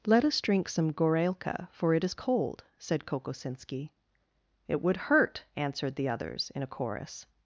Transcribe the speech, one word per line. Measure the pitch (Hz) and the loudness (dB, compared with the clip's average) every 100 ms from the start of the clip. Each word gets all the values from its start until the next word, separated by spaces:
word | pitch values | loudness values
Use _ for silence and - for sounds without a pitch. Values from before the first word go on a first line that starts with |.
"Let | - 226 | 4 4
us | 294 - | 4 0
drink | - 196 - | 2 2 2
some | - 160 | 0 0
gorailka, | 151 160 160 175 185 - - 175 | 2 2 4 2 0 -6 -6 -10
for | - 165 | -2 2
it | 160 | 2
is | 180 | 2
cold," | - - 254 131 - _ _ | -2 0 0 0 -4 _ _
said | - 156 | -4 -4
Kokosinski. | - 139 139 131 135 127 - 131 151 _ _ _ _ _ _ _ - | -2 -4 -4 -8 -8 -10 -8 -8 -8 _ _ _ _ _ _ _ -4
"It | 147 | 0
would | 170 185 | 0 0
hurt," | - 302 - - - | 4 4 4 -2 -12
answered | - 143 - 139 | -4 -4 -2 -6
the | 135 135 | -2 -2
others, | 117 80 - - | -2 -6 -6 -6
in | - | -6
a | 135 | -8
chorus. | - 120 101 - - - _ | -4 -4 -4 -8 -14 -20 _